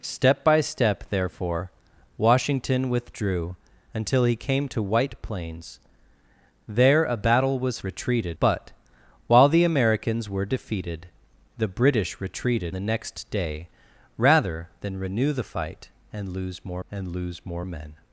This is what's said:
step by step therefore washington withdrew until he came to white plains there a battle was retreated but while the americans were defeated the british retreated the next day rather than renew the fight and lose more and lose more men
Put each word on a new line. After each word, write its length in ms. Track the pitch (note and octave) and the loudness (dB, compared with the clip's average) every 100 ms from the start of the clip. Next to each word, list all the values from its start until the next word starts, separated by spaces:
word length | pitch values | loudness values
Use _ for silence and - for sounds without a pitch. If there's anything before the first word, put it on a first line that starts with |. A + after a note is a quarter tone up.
step 420 | - - C3 - | -12 2 2 4
by 180 | D#3 D#3 | 4 4
step 420 | D3+ - A2+ G2+ - | 2 2 2 2 -2
therefore 580 | G2 F#2 - F2 E2+ F2+ _ _ _ - - | -2 -2 -2 -4 -2 -6 _ _ _ -20 0
washington 720 | A2 B2+ - C3+ - B2+ C3 | 4 4 2 -2 0 -2 0
withdrew 640 | B2 - - G2+ F2+ E2+ F#2 _ _ _ | -2 -4 -4 -2 -2 -4 -10 _ _ _
until 300 | A2 G#2+ C3+ | -8 0 2
he 120 | A#2+ | 2
came 320 | A#2 - C3+ C#3 | 0 -2 -2 -2
to 140 | - | -2
white 400 | G2+ A2 C3+ - | 0 0 0 -6
plains 580 | - G2 E2 E2 - - _ _ _ _ _ _ _ _ - | -8 -6 -6 -10 -14 -20 _ _ _ _ _ _ _ _ -4
there 360 | G#2 B2+ D3+ | 4 6 6
a 140 | C#3+ A#2 | 2 0
battle 420 | A2+ A#2+ C3+ C3+ | 2 2 2 -2
was 200 | B2+ A#2+ | -4 -4
retreated 560 | G2 - - A#2+ F2+ E2 | -8 -6 -2 0 -2 2
but 340 | A#2 F#2 - - _ _ - _ - | 2 2 -6 -20 _ _ -20 _ 4
while 200 | A#2 C#3+ | 6 8
the 160 | E3 | 6
americans 640 | F3 D#3 A#2 A2 - A2+ G2+ | 4 4 2 2 0 -4 -4
were 160 | G2 | -4
defeated 600 | G2 B2+ - G#2 F2 E2 - _ _ _ _ - | -2 -4 -4 -6 -4 -8 -12 _ _ _ _ -4
the 120 | G#2+ | -4
british 520 | F#2 C3 C3 F2+ - | 2 2 4 -2 -6
retreated 560 | F#2+ - B2 A#2+ F2 | -8 -4 -2 -2 -2
the 80 | F#2 | -4
next 480 | G2+ A2 - - - | -4 -4 -6 -14 -6
day 360 | G#2 E2 D2+ E2 _ _ _ _ - | -4 -4 -6 -12 _ _ _ _ 0
rather 520 | B2+ D#3 G2+ E2 E2 _ | 4 4 2 -6 -10 _
than 160 | G2+ F#2+ | -8 -4
renew 340 | F#2+ G2+ C#3+ | -4 0 0
the 120 | C3+ | -2
fight 460 | - F#2 D#2+ - - _ _ | -4 -4 -6 -8 -20 _ _
and 200 | G#2+ F#2+ | -10 -6
lose 320 | F#2 F#2 F2+ | -4 -6 -8
more 200 | G2 F2+ - | -8 -8 -8
and 200 | G2+ F#2 | -8 -6
lose 340 | F2+ F2+ E2+ | -4 -6 -8
more 200 | - E2+ | -8 -6
men 340 | F#2 D#2+ D2+ D2+ _ | -6 -8 -10 -16 _